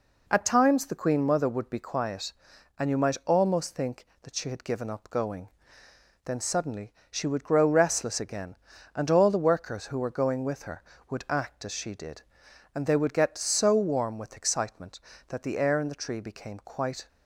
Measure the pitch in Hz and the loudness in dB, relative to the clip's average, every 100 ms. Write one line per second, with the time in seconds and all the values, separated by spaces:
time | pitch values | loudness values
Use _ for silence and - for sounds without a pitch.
0 | _ _ _ 202 - 240 269 277 - - | _ _ _ 0 4 4 6 4 -2 -2
1 | 165 147 139 151 139 120 123 120 - 135 | 0 2 2 2 2 -2 -6 -8 -6 -4
2 | 113 98 - _ _ - _ - 143 139 | -4 -6 -10 _ _ -20 _ -4 -2 2
3 | 139 135 - 175 190 180 - - 131 123 | 0 0 2 4 4 0 -4 -6 -6 -6
4 | _ _ - - 139 127 - 117 113 107 | _ _ -12 -8 -8 -8 -4 -4 -4 -8
5 | - 120 110 98 95 _ _ - - _ | -4 -2 -2 -6 -12 _ _ -20 -20 _
6 | _ _ - 123 - 180 156 107 104 _ | _ _ -8 -6 -2 -2 -2 -8 -12 _
7 | _ - 151 143 - 156 156 156 170 - | _ -6 -4 -4 2 4 6 6 4 2
8 | 120 - 107 107 92 95 _ - - - | -4 -6 -6 -8 -10 -14 _ -20 -12 -6
9 | 147 165 202 196 160 165 - 110 - 135 | 4 6 6 4 2 2 -2 -10 -6 -4
10 | 123 127 131 131 131 139 - 85 _ - | -4 0 0 0 -4 -6 -10 -14 _ -20
11 | _ 127 - 143 123 _ 104 - 113 101 | _ -8 -2 -4 -4 _ -10 -10 -10 -10
12 | 78 76 _ _ - - _ 147 143 151 | -12 -14 _ _ -20 -20 _ -4 2 2
13 | 147 156 156 - - - 208 214 190 135 | 2 2 2 0 -2 2 4 4 2 0
14 | 113 110 110 - - - 107 _ 92 - | -2 -6 -12 -6 -4 -2 -4 _ -18 -18
15 | - - _ 127 135 107 143 147 147 143 | -20 -20 _ -8 -4 0 2 2 -2 -6
16 | - 113 110 - 113 101 - - 131 131 | -8 -8 -8 -14 -14 -14 -12 -4 -4 -6
17 | - _ | -16 _